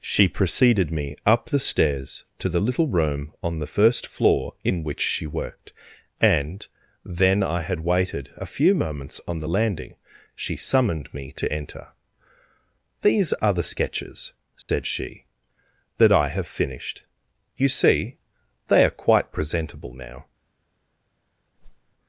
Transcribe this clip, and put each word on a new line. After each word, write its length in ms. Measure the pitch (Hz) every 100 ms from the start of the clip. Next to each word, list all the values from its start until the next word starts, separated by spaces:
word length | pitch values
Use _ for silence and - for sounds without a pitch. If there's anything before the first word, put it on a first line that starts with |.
She 240 | - - 95
preceded 640 | - 95 - 123 104 80
me 240 | 78 71 - -
up 240 | 117 -
the 80 | 143
stairs 640 | - - 78 69 67 - _ _
to 100 | 92
the 100 | 85
little 280 | 110 127 160
room 460 | 92 78 71 71 _
on 160 | 87 82
the 140 | 76
first 340 | - 110 123 -
floor 460 | - 113 76 65 _
in 200 | - 90
which 180 | 76 69
she 260 | - - 76
worked, 460 | 78 65 - - _ - - _ _
and, 460 | 110 80 71 95 - _ _ _
then 380 | - 87 92 98
I 180 | 85 85
had 240 | 80 85
waited 460 | 82 90 87 73 69
a 120 | - -
few 260 | - 160
moments 480 | 190 82 73 67 - -
on 120 | 82
the 100 | 76
landing 480 | 95 113 87 60 - _ - _
she 200 | - -
summoned 580 | 78 - 131 120 80 69
me 200 | 73 67
to 180 | - -
enter. 380 | 78 71 - - _ _ _ _ _ _ _ _ _ _ _
"These 320 | 202 220 180
are 200 | - 104
the 100 | 90
sketches," 680 | - - 73 - - - - _ _
said 320 | - - 73 -
she, 380 | - 62 58 _ _ _ _ _ _ _ -
"that 160 | 110
I 160 | 92 73
have 180 | 90 95
finished. 560 | - 76 65 - - _ _ _ _ _ -
You 100 | 135
see, 480 | - 170 76 104 - _ _ _ _ _
they 160 | -
are 200 | 90 -
quite 280 | - 107 -
presentable 600 | - 80 85 80 - 62
now. 340 | 64 60 64 - _ _ _ _ _ _ _ _ _ _ _ _ _ - - _ _